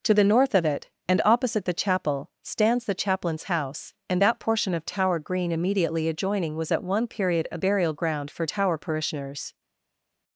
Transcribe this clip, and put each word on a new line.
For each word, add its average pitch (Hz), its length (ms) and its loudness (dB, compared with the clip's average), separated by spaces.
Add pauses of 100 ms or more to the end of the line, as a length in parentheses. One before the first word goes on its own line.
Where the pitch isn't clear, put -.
To 214 100 4
the 202 80 6
north 226 320 4
of 170 100 4
it, 147 240 -2 (180)
and 185 160 2
opposite 220 420 2
the 175 100 -2
Chapel, 156 560 -2 (100)
stands 233 440 0
the 196 100 0
Chaplain's 175 480 -2
House, 147 500 -4 (160)
and 180 120 2
that 220 180 2
portion 214 340 0
of 165 120 -4
Tower 185 340 0
Green 175 320 -2
immediately 165 560 0
adjoining 170 480 -2
was 160 160 -2
at 165 100 2
one 196 240 -2
period 175 460 0
a 165 60 -6
burial 180 380 2
ground 151 360 -2
for - 160 -4
"Tower 180 340 0
parishioners." 143 760 -6 (800)